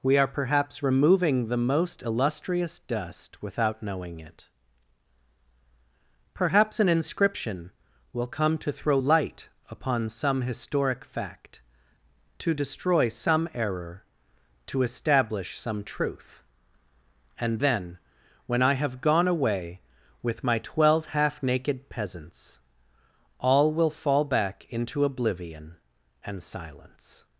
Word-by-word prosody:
We 135 +1 +5
are 140 -1 +5
perhaps 145 +1 0
removing 140 -1 +4
the 120 +2 -1
most 145 +9 0
illustrious 150 +9 -1
dust - - -7
without 110 -1 -1
knowing 90 -5 -6
it. 80 +1 -18 1.8
Perhaps 215 +2 +3
an 205 -4 +5
inscription 160 - 0 0.4
will 120 0 -3
come 155 +4 +1
to 145 - -2
throw 145 0 +1
light 150 +4 +2 0.2
upon 120 -4 -2
some 130 +4 0
historic 125 +1 -1
fact, - - -9 0.8
to 165 - 0
destroy 145 0 +1
some 160 +7 +1
error, 95 -6 -4 0.6
to 130 - 0
establish 125 - +1
some 105 -3 -4
truth. - - -6 0.9
And 115 -2 -1
then, 100 -10 0 0.5
when 120 +1 +1
I 130 +2 +6
have 130 -2 -3
gone 160 +3 +4
away 100 - 0 0.4
with 115 0 -3
my 120 -2 +2
twelve 155 +5 +3
half 150 -1 0
naked 130 +1 -1
peasants, 85 - -7 0.8
all 140 +4 +5
will 160 0 +3
fall 145 -1 +1
back 100 -8 -1
into 120 +5 -1
oblivion 85 - -4 0.5
and 95 -3 -7
silence. 80 -5 -10
130 Hz, 115 wpm, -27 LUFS, 110-150 Hz, 1.8 s, I